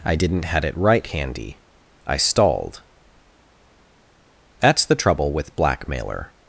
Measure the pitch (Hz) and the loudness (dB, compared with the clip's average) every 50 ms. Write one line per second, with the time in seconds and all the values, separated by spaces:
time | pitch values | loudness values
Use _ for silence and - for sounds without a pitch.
0 | - - 82 78 90 82 90 90 80 82 85 78 76 76 - 85 92 107 113 117 | 0 0 0 2 2 2 0 -2 -2 -2 -2 -2 -2 -2 -4 0 2 4 4 2
1 | - - - 80 71 65 60 - 53 50 - _ _ _ _ _ _ _ _ _ | 0 -4 -6 -6 -6 -6 -6 -10 -10 -12 -16 _ _ _ _ _ _ _ _ _
2 | _ - 71 - - - - 117 104 87 62 50 50 - - - _ _ _ _ | _ -4 -2 0 0 2 4 4 4 4 4 0 -4 -8 -12 -18 _ _ _ _
3 | _ _ _ _ _ _ _ _ _ _ _ _ _ _ _ _ _ _ _ _ | _ _ _ _ _ _ _ _ _ _ _ _ _ _ _ _ _ _ _ _
4 | _ _ _ _ _ _ _ _ _ _ _ _ - 135 156 - - - 156 - | _ _ _ _ _ _ _ _ _ _ _ _ 2 4 4 2 2 0 0 2
5 | - 98 82 73 73 73 71 78 71 - _ - 80 71 67 - - - 71 62 | 2 0 2 2 0 -2 -2 -4 -6 -6 _ 0 0 0 0 -2 -6 -8 -8 -6
6 | 53 52 50 50 50 - _ _ _ | -6 -8 -8 -10 -12 -14 _ _ _